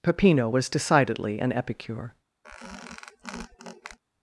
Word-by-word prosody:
Peppino 170 Hz, -, +3 dB
was 130 Hz, +3 st, -1 dB
decidedly 115 Hz, -9 st, 0 dB
an 125 Hz, +1 st, -2 dB
epicure. 120 Hz, -1 st, -9 dB
125 Hz, 70 wpm, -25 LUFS, 115-150 Hz, -, Peppino